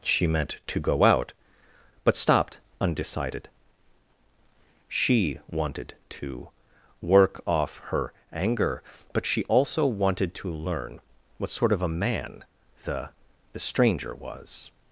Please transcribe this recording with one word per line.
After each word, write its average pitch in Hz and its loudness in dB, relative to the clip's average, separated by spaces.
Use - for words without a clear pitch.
She - 0
meant 80 0
to - -4
go 76 2
out, 82 4
but 113 4
stopped - 2
undecided 71 -2
she 101 0
wanted 76 -4
to 67 -10
work 95 6
off 78 0
her 69 -2
anger, 202 -2
but - -2
she - -2
also 139 2
wanted 98 0
to - -6
learn 78 -6
what 98 -4
sort 107 2
of 87 0
a 85 0
man 82 -4
the 67 -6
the - -10
stranger 85 0
was. - -6